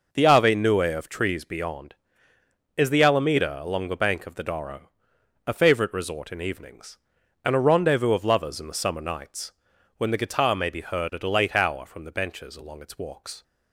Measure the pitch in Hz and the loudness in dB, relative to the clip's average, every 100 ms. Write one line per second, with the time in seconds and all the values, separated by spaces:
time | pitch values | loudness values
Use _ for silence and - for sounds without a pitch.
0 | _ - 151 139 113 107 110 101 87 80 | _ 2 8 8 6 4 4 4 2 -2
1 | - - 110 85 - 82 82 73 71 _ | -8 -4 -2 -2 -6 -6 -6 -8 -16 _
2 | _ _ _ _ _ _ _ - 139 147 | _ _ _ _ _ _ _ -2 2 6
3 | 147 143 143 147 78 69 85 92 92 90 | 6 4 2 0 -2 -6 -4 -4 -4 -2
4 | 104 90 - 85 82 82 71 67 _ _ | 0 -2 -6 -10 -6 -6 -8 -12 _ _
5 | _ _ _ _ - - 170 123 104 92 | _ _ _ _ -8 2 4 4 0 -2
6 | 85 78 - 85 90 87 65 57 - - | -6 -8 -10 -8 -6 -8 -14 -20 -20 -20
7 | _ _ _ _ 135 131 135 170 170 139 | _ _ _ _ -2 2 4 4 4 2
8 | 120 101 107 113 78 78 78 - 98 80 | 2 2 2 0 0 -10 -10 -4 -4 -4
9 | 78 78 71 - - _ _ _ _ _ | -6 -8 -10 -14 -14 _ _ _ _ _
10 | 113 113 117 - 135 101 87 82 - 92 | -2 -2 -2 0 2 2 -2 -4 -6 -6
11 | 82 - 95 104 101 104 90 67 65 - | -4 -4 -2 0 2 2 2 -2 -14 -16
12 | 80 95 92 - 67 78 76 76 71 - | -10 -6 -6 -8 -16 -16 -16 -16 -18 -12
13 | 85 67 - - _ _ _ | -12 -12 -16 -18 _ _ _